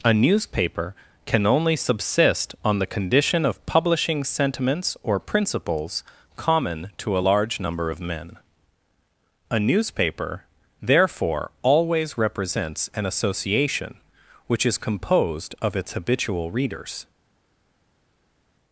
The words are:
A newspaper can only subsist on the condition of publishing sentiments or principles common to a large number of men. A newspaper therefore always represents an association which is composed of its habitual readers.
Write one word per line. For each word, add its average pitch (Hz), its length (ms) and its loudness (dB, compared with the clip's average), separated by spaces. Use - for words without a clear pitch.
A 113 120 6
newspaper 107 800 2
can 104 180 2
only 160 300 4
subsist - 800 0
on 104 140 4
the 95 80 0
condition 131 580 2
of 113 220 -2
publishing 170 560 0
sentiments 139 800 -2
or 101 160 0
principles 85 840 -2
common 98 600 0
to 101 180 -2
a 92 60 2
large 101 400 2
number 85 320 -2
of 78 100 -4
men. 85 340 -8
A 113 80 2
newspaper 98 840 -2
therefore 110 680 2
always 160 560 2
represents 95 760 -2
an 104 100 -2
association 101 960 -2
which 120 180 0
is 120 120 0
composed 101 840 -2
of 104 140 -2
its 95 160 -4
habitual 87 580 -2
readers. 117 560 -6